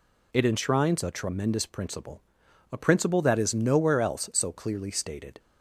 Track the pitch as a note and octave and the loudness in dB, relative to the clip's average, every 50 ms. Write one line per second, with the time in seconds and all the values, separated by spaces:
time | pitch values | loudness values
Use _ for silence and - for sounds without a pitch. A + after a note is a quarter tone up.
0 | _ _ _ _ _ _ - B2+ B2+ A#2+ A2 - - - C3+ C3+ C#3+ D#3+ F3 - | _ _ _ _ _ _ 0 2 2 2 0 0 0 0 2 2 4 2 2 0
1 | - F2 - - - F#2+ F2+ G2 G2+ A2+ A2 A2 - - - - F#2+ F2 - - | -2 -4 -6 -4 -6 -4 -4 -2 0 0 0 0 -4 -6 -6 -8 -8 -6 -8 -10
2 | - - - - _ _ _ _ _ _ _ _ _ _ - - - - E3 F#3 | -12 -12 -16 -16 _ _ _ _ _ _ _ _ _ _ -14 0 4 4 4 4
3 | - F3+ F3 F3+ D3+ C3+ A2+ A2 G#2+ G2+ - A2+ A2+ B2 C3+ D#3 D#3+ D#3 D3+ B2+ | 4 0 0 2 4 4 4 4 2 0 0 0 2 2 2 4 4 4 2 2
4 | A2+ F#2+ - - - - - - - F2+ E2+ - - A2+ G#2+ G2+ F#2+ G2 - - | 2 0 -2 -4 -10 -4 -4 -4 -4 -4 -6 -6 -6 -6 -6 -4 -6 -6 -6 -6
5 | - - D2+ C#2+ - C2+ - - _ _ _ _ | -6 -6 -10 -10 -14 -16 -18 -20 _ _ _ _